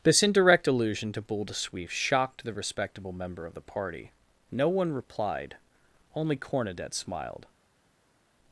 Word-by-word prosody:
This 160 +5 +9
indirect 190 -5 +8
allusion 110 -5 +1
to 110 - -5
Boule 105 0 -5
de - - -10
Suif 90 -3 -5
shocked 130 -1 +1
the 115 -2 -6
respectable 95 -1 -5
member 90 -2 -9
of 85 - -12
the - - -13
party. - - -8 0.4
No - - +2
one 180 -2 +1
replied; 125 -5 -5 0.6
only 155 -1 0
Cornudet 125 -8 -4
smiled. - - -6
120 Hz, 140 wpm, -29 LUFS, 100-155 Hz, 0.6 s, This